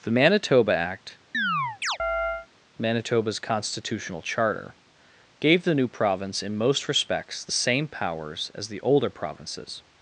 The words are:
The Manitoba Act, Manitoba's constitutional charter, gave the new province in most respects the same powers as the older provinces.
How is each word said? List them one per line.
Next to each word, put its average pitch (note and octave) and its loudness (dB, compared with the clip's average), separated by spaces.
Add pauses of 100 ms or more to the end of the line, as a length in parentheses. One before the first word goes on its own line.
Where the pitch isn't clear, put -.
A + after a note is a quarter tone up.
The A2+ -2
Manitoba B2+ 6
Act, F2 -4 (1600)
Manitoba's A2+ 0
constitutional G#2 -4
charter, G2+ -2 (680)
gave E3+ 4
the F3 2
new C3 2
province G2 -2
in G#2 -6
most A#2+ 0
respects - -2
the - -10
same C3+ 0
powers D#2+ -6
as G#2 -10
the G#2+ -10
older B2 4
provinces. - -10 (180)